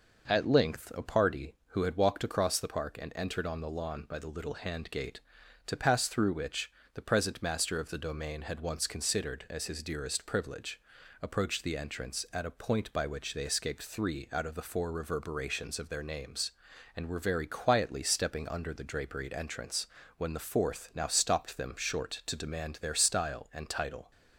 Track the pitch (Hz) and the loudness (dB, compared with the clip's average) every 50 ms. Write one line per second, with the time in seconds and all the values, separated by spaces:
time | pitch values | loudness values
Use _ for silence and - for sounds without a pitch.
0 | _ - _ _ _ - 104 107 - 101 135 143 92 80 - - - - - - | _ -20 _ _ _ 4 4 4 6 8 8 8 8 6 0 -4 -8 -8 -8 -8
1 | - - - 110 104 95 - - 71 71 - _ _ _ - 98 90 90 85 95 | -8 4 6 8 8 8 6 2 -6 -8 -10 _ _ _ 0 2 2 2 4 6
2 | 98 98 - - - - - - 95 90 - - - - - 82 76 76 - - | 6 6 6 4 -4 0 4 4 4 4 4 0 -2 -2 -2 -2 -4 -4 -6 -8
3 | - - - - 95 92 - 92 85 87 80 80 78 78 80 85 82 80 76 73 | -10 -8 -4 -4 -4 -2 -2 -2 -2 -2 -2 -2 -4 -4 -2 -2 -2 -2 -4 -6
4 | 73 - 78 76 - 78 76 85 82 - - - - 92 85 82 80 - - 78 | -6 -6 -8 -6 -6 -6 -6 -4 -4 -4 -6 -4 -4 -4 -4 -4 -6 -4 -4 -4
5 | 65 - - - _ _ - - - - - - _ - - - - 139 123 123 | -4 -4 -8 -14 _ _ -20 -20 -20 -20 -20 -14 _ -6 -4 2 4 4 6 6
6 | - - - 123 107 98 87 80 71 69 - - - - _ - - _ _ - | 2 0 4 4 4 4 4 2 -2 -2 -2 -4 -6 -6 _ -20 -20 _ _ -12
7 | - - 110 104 92 98 - - - 85 80 80 - - 90 80 78 - - 73 | 2 4 4 4 4 2 -2 -2 -2 -2 0 0 0 0 0 -2 -2 -2 -4 -4
8 | 76 80 76 76 78 76 76 76 73 - 85 78 82 85 78 78 - - - 80 | -4 -4 -4 -2 -4 -4 -4 -6 -4 -6 -6 -4 -2 -4 0 0 -2 -2 -2 -2
9 | - - - 104 - 69 62 - - - - 78 - - 78 76 82 87 80 73 | 0 2 2 2 0 -2 -6 -8 -8 -8 -6 -6 -4 -4 -6 -6 -4 -4 -4 -4
10 | 69 - - - - - - - - 69 65 - - - - - _ - - - | -2 -2 -2 -4 -2 0 0 0 0 -2 -8 -8 -8 -10 -10 -10 _ -20 -20 -20
11 | - - - - - - - 104 98 90 - - - 85 80 71 73 78 - - | -20 -20 -10 -10 -10 -2 0 0 2 2 0 -2 0 -2 -2 -2 -2 -4 -6 -6
12 | 64 62 - - - - - 90 85 85 - _ - - 117 110 107 - _ 82 | -6 -4 -4 -6 -6 -4 -4 -4 -4 -4 -8 _ 0 2 2 2 2 0 _ 0
13 | 73 71 73 71 - - - 80 71 73 - - - 78 71 - - - - - | 0 0 -2 -4 -6 -4 -4 -2 0 0 0 0 0 -2 -4 -4 -8 -10 -2 0
14 | 107 92 76 69 67 - - 78 78 80 80 85 - - - 90 87 85 82 82 | 0 0 0 -2 -6 -2 -2 -2 -2 -2 -4 -6 -8 -2 0 0 0 0 -2 -4
15 | 78 - 85 76 78 85 78 73 69 67 - - - - - - 85 82 80 73 | -2 -2 -2 -2 -2 -2 -2 -2 -2 -2 -2 -4 -4 -4 -6 -6 -6 -4 -6 -4
16 | 73 76 78 73 - - - - - - _ _ - - - - - - - 85 | -4 -4 -4 -6 -6 -8 -4 -4 -4 -4 _ _ -20 -20 -20 -20 -20 -12 -8 -6
17 | 85 82 90 87 - 98 90 82 78 - - - - - 123 113 92 - - 69 | -4 -2 -2 0 2 2 2 2 0 -2 -6 2 6 6 6 6 6 2 -2 -2
18 | - - - - 92 85 - 76 78 - - 87 82 82 76 - 71 - - 76 | 2 2 2 2 2 0 0 -4 -4 -2 -4 -4 -4 -4 -6 -6 -6 -4 -4 -4
19 | 67 67 - 69 67 69 60 73 82 76 - - 60 - - - - _ - - | -4 -4 -6 -6 -6 -4 -4 -6 -4 -4 -6 -8 -8 -4 -4 -4 -4 _ -14 -20
20 | - - _ _ 85 82 80 78 - - - 120 92 71 - - - - - 85 | -20 -20 _ _ -2 -2 -2 -4 -6 0 2 2 2 2 0 -4 -12 -10 -4 -4
21 | 78 - - - - - 90 82 - - - - 65 65 - - - - - 80 | -2 2 4 4 6 6 4 2 2 -4 -6 -6 -6 -6 -4 -4 -4 -2 0 -2
22 | - - - - - - - 78 80 76 80 80 78 80 80 - - 78 76 - | -2 -2 -6 -8 -6 -6 -4 -4 -4 -4 -2 -4 -4 -4 -6 -4 -4 -2 2 4
23 | - - - 95 80 76 65 60 - - - 80 76 - - - 76 71 - - | 4 6 4 2 0 0 -4 -6 -10 -12 -10 -10 -8 -4 -2 -2 -2 -2 -4 -10
24 | - - _ - _ - _ | -14 -16 _ -20 _ -20 _